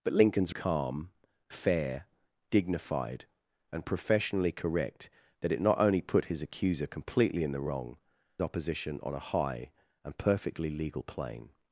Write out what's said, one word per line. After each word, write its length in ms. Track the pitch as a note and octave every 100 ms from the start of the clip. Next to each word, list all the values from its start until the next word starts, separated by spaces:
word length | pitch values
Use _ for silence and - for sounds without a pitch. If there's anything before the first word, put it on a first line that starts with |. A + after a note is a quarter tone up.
But 100 | -
Lincoln's 420 | F2+ A2 G2 F2
calm, 640 | - F#2 D#2 C2 C#2+ F2+ _ _ _ _
fair, 580 | - G2+ E2+ C#2 C2 - _ _ _ _
dignified, 760 | G#2+ F2 F2 - D2 A#1 B1+ - _ _ _ _
and 120 | E2
professionally 680 | - F2+ - G#2+ - G2 F2+
correct 580 | - E2+ E2 C2 _ - _ _ _
that 100 | E2
it 100 | D#2
not 180 | G#2 -
only 220 | G#2 F#2+
put 240 | - G2+
his 180 | - D#2+
accuser 440 | D2+ - F#2 D#2 C#2+
completely 560 | D2+ - - A2+ F2
in 80 | D2+
the 100 | C#2
wrong, 360 | C#2+ C#2 A#1+ B1 _ _ _ -
opposition 600 | E2+ F2 D#2 D2+ D#2 D2
on 120 | -
a 40 | C#2+
high 520 | - F2+ C#2+ A#1+ B1+ _ _ _
and 120 | D2+ -
perfectly 540 | G#2 G2+ - - D#2+
legal 320 | D2+ D#2 -
plane. 480 | - - B1+ A1+ A1 _ _